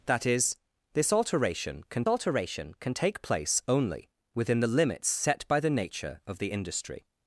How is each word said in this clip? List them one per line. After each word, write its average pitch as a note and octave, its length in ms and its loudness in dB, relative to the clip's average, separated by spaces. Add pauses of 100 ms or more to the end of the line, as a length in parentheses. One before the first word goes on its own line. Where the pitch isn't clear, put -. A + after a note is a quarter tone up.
That B2 200 0
is, B2 300 2 (380)
this D3 200 2
alteration A2+ 760 0
can A#2+ 180 -2
alteration G#2+ 720 -2
can B2+ 160 -4
take - 280 -2
place - 460 0
only B2 400 0 (260)
within A#2 260 2
the A#2 80 2
limits B2+ 400 2
set - 400 0
by D3 120 2
the D#3 100 0
nature F#2 560 -2
of F#2 120 -8
the G2+ 160 -4
industry. F#2 560 -6 (180)